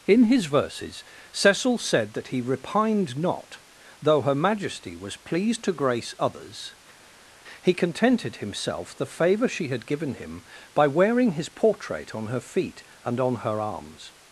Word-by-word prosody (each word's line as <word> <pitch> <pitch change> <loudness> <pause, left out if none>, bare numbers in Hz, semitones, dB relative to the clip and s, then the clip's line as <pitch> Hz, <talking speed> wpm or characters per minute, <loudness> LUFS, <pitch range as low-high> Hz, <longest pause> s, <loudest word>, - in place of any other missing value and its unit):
In 205 +7 +8
his 240 -5 +4
verses 145 0 -2 0.3
Cecil 205 +5 +4
said 110 - 0
that - - -8
he 130 - -2
repined 195 - 0
not, 170 +3 -4 0.4
though 150 -1 +5
her 140 - +3
majesty 180 - -1
was 95 +3 -10
pleased 220 +7 -2
to 195 - +1
grace 130 -7 -2
others; - - -5 0.9
he 180 - +4
contented 220 +7 +1
himself - - -6
the - - -4
favour 195 +9 +2
she 180 - -4
had 125 -4 -5
given 145 -4 -4
him 85 -6 -13 0.3
by 150 +1 +6
wearing 210 - +4
his 165 -1 -5
portrait 215 -2 -1
on 110 0 -7
her 125 +3 -4
feet - - -4 0.2
and 120 0 -3
on 125 -1 +1
her 110 0 -3
arms! 80 -8 -9
155 Hz, 155 wpm, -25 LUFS, 120-205 Hz, 0.9 s, In